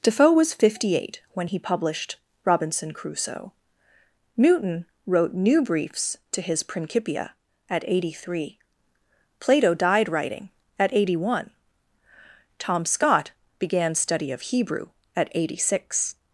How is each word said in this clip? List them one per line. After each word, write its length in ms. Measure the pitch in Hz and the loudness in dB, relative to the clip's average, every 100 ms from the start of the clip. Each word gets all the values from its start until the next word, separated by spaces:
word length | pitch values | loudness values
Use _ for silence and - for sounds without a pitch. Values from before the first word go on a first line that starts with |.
Defoe 280 | - 220 302 | 2 6 6
was 200 | 320 320 | 6 2
fifty 440 | - 214 214 208 | 4 2 2 -2
eight 260 | 165 - - _ | -2 -4 -18 _
when 120 | 185 | -10
he 140 | 175 190 | -6 -6
published 580 | - 180 165 156 - - _ _ - | -2 -2 -2 -4 -10 -14 _ _ 0
"Robinson 460 | 170 156 - 160 | 2 0 -6 -8
Crusoe." 600 | - 156 147 - - - _ _ _ _ _ _ _ _ | -10 -10 -8 -8 -10 -14 _ _ _ _ _ _ _ _
Newton 520 | - 294 349 196 170 - _ - | 2 4 4 0 -6 -8 _ 0
wrote 280 | 180 170 | 2 2
new 280 | 180 196 311 | 2 4 4
briefs 540 | 254 165 - - - - _ | 2 -2 -4 -6 -8 -8 _
to 80 | - | -8
his 220 | 170 160 | -4 -4
"Principia" 720 | - 180 156 233 220 139 - _ _ _ _ | -4 -8 -2 -4 -2 -6 -8 _ _ _ _
at 160 | 170 - | -6 0
eighty 260 | 185 170 | -2 -2
three. 460 | 156 - 175 147 _ _ _ _ _ _ _ _ _ | -8 -8 -6 -6 _ _ _ _ _ _ _ _ _
Plato 340 | - 285 208 | 4 6 4
died 340 | 170 180 208 208 | 4 4 4 2
writing, 400 | 156 - - 202 _ _ - | -2 -4 -8 -14 _ _ 0
at 160 | 196 | 2
eighty 220 | 247 190 170 | 2 2 0
one. 340 | 190 208 - _ _ _ _ _ _ - - - _ _ | -2 -4 -6 _ _ _ _ _ _ -20 -20 -20 _ _
Tom 280 | - 175 165 | -2 -2 -2
Scott 460 | - 302 175 - _ _ _ | 0 4 2 0 _ _ _
began 360 | 185 180 165 | -2 0 0
study 380 | 160 - 165 143 | -2 -2 -2 -4
of 80 | 127 | -8
Hebrew 480 | - 247 214 - - _ _ | -2 -2 0 -4 -8 _ _
at 140 | - - | -4 -2
eighty 240 | 165 160 - | -2 -4 -4
six. 580 | - 196 _ - - - _ | -2 -2 _ -6 -6 -10 _